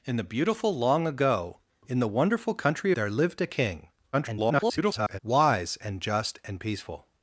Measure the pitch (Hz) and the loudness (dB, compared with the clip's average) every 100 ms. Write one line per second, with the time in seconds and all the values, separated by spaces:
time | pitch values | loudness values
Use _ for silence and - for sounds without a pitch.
0 | - 120 90 110 180 220 220 151 120 156 | -2 -4 -2 -2 -2 0 -2 2 2 4
1 | 165 131 135 110 87 - _ _ - 127 | 2 2 2 2 -2 -12 _ _ -2 0
2 | 113 110 180 233 - 220 147 156 196 175 | 2 2 2 2 -2 0 0 0 0 0
3 | 104 107 175 - 180 - 117 80 - _ | 0 0 0 -2 -4 0 -2 -2 -14 _
4 | _ 135 135 104 110 143 226 - 208 147 | _ -2 -2 0 2 4 2 0 -2 -2
5 | 107 95 107 131 151 107 87 - 107 95 | -4 -4 0 4 4 4 -2 -6 -6 -4
6 | 107 107 110 - - 95 110 101 - 80 | -2 -2 -2 -10 -12 -8 -6 -6 -8 -16
7 | _ _ | _ _